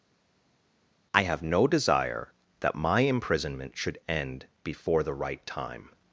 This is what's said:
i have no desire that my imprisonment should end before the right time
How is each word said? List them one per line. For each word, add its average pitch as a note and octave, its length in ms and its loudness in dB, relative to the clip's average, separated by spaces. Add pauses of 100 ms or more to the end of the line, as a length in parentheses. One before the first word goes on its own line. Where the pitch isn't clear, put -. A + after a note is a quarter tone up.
(1120)
i G2+ 120 6
have E2 180 0
no F2 260 4
desire C2 680 0 (260)
that - 160 0
my E2 260 2
imprisonment D2+ 760 -2
should - 220 -6 (100)
end C2+ 380 -4 (180)
before D#2+ 380 0
the D2 140 -4
right C#2 320 -6
time A#1+ 420 -10 (240)